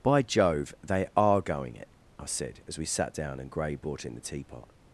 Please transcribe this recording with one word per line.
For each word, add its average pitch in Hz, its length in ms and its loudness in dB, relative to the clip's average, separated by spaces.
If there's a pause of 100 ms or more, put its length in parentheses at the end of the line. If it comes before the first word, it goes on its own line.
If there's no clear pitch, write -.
'By 139 200 6
Jove, 85 500 4 (120)
they 95 300 2
are 101 260 6
going 67 340 -4
it,' 50 160 -18 (260)
I 73 80 -12
said, - 420 -8
as - 100 -10
we 78 80 -4
sat - 280 -2
down 71 260 -6
and 67 120 -10
Gray 76 260 -4
brought 73 300 -8
in 64 80 -10
the 58 80 -14
teapot. 67 480 -12 (240)